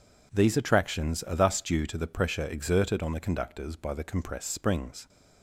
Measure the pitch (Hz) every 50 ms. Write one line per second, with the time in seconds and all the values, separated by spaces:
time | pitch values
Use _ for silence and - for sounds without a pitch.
0 | _ _ _ _ _ _ - 101 101 113 110 147 131 - 117 101 87 - - -
1 | 78 78 82 80 - - 90 80 95 98 - - - - 87 78 78 - - 80
2 | 82 - - - 95 85 - - 78 - 85 76 73 98 107 98 98 - 104 92
3 | 90 80 80 80 - - 85 73 62 - - - 67 76 80 - - 73 73 71
4 | 82 - - 90 - - 71 62 - - - - - 113 95 76 65 60 - -
5 | - _ _ _ _ _ _ _